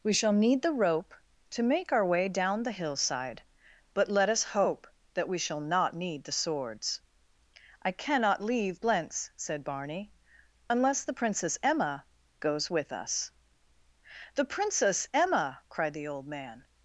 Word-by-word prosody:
We 210 0 +2
shall 210 +1 +5
need 235 +6 +5
the 335 - +3
rope 180 - +1 0.4
to 240 - -3
make 310 +8 +2
our 245 -6 +5
way 180 0 +3
down 195 +3 0
the 255 - -2
hillside, 140 - -2 0.5
but 200 0 +2
let 200 0 +4
us 220 0 +4
hope 200 -3 0 0.3
that 175 - -1
we 185 - -1
shall 160 -2 -2
not 175 +5 +2
need 170 -5 -6
the - - -12
swords." 135 -8 -1 0.8
"I 185 - +1
cannot 215 -1 +2
leave 205 -5 -1
Blentz," 220 -8 0
said 150 -4 -5
Barney, 150 +9 -7 0.6
"unless 265 +3 +3
the 300 - -4
Princess 210 - -1
Emma 260 - +1 0.3
goes 150 +1 0
with 160 -5 -1
us." - - -2 1.0
"The 285 - +3
Princess 290 - +2
Emma!" 345 +5 +2
cried 160 -3 -2
the 150 -1 -7
old 140 -1 -8
man. 140 - -11
190 Hz, 155 wpm, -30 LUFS, 155-235 Hz, 1.0 s, shall